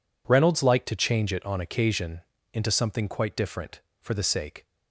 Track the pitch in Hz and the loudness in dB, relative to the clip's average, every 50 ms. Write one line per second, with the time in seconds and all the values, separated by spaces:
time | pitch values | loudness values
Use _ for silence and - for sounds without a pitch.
0 | _ _ _ _ _ - 123 135 156 175 165 - 139 127 123 123 - - 107 - | _ _ _ _ _ 4 4 6 6 4 2 4 4 4 4 4 0 -4 -4 -4
1 | - - 120 110 107 98 92 90 - 101 98 92 87 - - - 113 110 101 - | 0 0 0 0 0 0 -2 -4 -4 -4 -4 -4 -4 -4 -2 0 2 2 2 0
2 | 92 82 82 82 _ _ _ _ _ _ _ 113 104 113 - - 123 110 - 117 | -4 -6 -8 -12 _ _ _ _ _ _ _ -4 -2 -2 0 0 -2 -2 -2 -4
3 | 107 101 - - 110 110 _ - 104 - - 92 78 - - - _ _ _ _ | -4 -4 -2 -4 -4 -4 _ -4 -4 -4 -4 -10 -10 -10 -14 -20 _ _ _ _
4 | _ - 113 98 92 - - 92 76 73 _ - _ _ _ _ _ _ | _ -4 -4 -2 -2 -2 -2 -2 -4 -6 _ -18 _ _ _ _ _ _